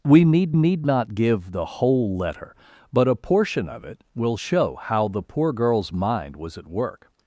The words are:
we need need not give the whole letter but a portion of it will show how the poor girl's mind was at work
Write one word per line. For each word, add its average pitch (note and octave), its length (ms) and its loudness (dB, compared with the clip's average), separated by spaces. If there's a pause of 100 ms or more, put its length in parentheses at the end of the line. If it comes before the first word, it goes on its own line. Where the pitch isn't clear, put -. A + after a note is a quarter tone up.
we D#3 220 8
need D#3+ 320 2
need D#3+ 320 2
not A#2+ 280 0
give A2 360 0
the F2+ 140 -4
whole B2 520 0
letter F2 380 -6 (380)
but B2+ 160 4
a B2 80 2
portion F3 500 0
of A2+ 160 -14
it - 320 -16
will A#2 220 -2
show A#2+ 440 -2
how G#2+ 300 -2
the G2 140 -4
poor D3+ 320 -4
girl's A#2 360 0
mind F2+ 460 -4
was D#2 220 -12
at - 80 -18
work F#2 440 -8 (160)